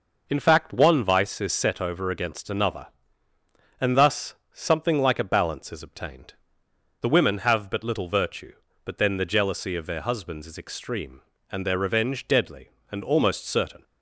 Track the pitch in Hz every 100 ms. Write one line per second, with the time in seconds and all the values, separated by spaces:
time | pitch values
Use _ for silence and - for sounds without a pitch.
0 | _ _ _ 143 160 160 - 104 156 156
1 | 95 92 101 - 98 - 110 - 90 87
2 | 92 92 87 - - 101 101 69 67 _
3 | _ _ _ _ _ _ _ _ 127 127
4 | 143 - - - _ - - 160 170 151
5 | 131 - 101 107 85 71 - 87 - -
6 | 82 65 - _ _ _ _ _ _ _
7 | 120 160 131 101 120 113 101 113 117 110
8 | 90 98 90 - - - _ _ - -
9 | 104 95 90 104 98 90 98 87 82 82
10 | 90 120 85 78 78 78 - - - 117
11 | 69 65 _ _ _ 98 95 92 95 113
12 | 117 135 - 135 92 71 - _ _ 101
13 | 120 151 107 - - 120 87 - _ _